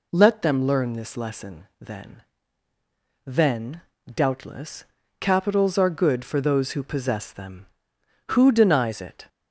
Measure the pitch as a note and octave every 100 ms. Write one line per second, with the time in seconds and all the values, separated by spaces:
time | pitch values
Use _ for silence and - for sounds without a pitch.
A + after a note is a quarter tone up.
0 | _ E3+ G#3 A3 D#3+ C3+ C3 C#3 B2 A2+
1 | A2+ - A2+ - G2+ E2+ F#2+ _ - G2+
2 | - A2+ _ _ _ _ _ _ _ _
3 | _ _ - B2+ D3+ A#2 A#2 E3+ _ _
4 | - A#2 C3+ C3 - - D#3 - - _
5 | _ _ - F#3+ G3 G3+ G3 F#3 F#3 D#3
6 | E3+ B2 - D3 C#3 C#3 C3 D3 C3+ C#3+
7 | B2+ G#2+ - - F#2+ F#2 - _ _ _
8 | _ _ - B3 C4+ A3+ G#3 D3 A#2 G#2+
9 | F2+ - - _ _